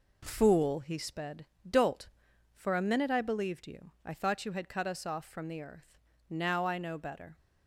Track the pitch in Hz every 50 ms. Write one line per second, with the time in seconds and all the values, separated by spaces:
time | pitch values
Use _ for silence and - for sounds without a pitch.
0 | _ _ _ _ - - - - 220 214 190 165 151 143 139 156 135 151 165 151
1 | - - - - 151 147 151 156 156 _ _ _ _ 180 185 262 240 170 - -
2 | - - _ _ _ _ _ _ _ _ _ - - 196 185 180 190 202 226 254
3 | 285 262 262 247 233 226 220 208 196 190 175 - - - - - - 190 _ _
4 | _ - 156 - - 190 202 - - 226 175 190 180 - - 196 180 190 180 -
5 | - 175 156 160 165 - - 170 160 160 165 160 147 143 - 165 - - - _
6 | _ _ _ _ _ _ 165 160 170 175 180 175 180 180 180 180 175 165 165 156
7 | 156 147 143 - 87 165 160 _ _ _ _ _ _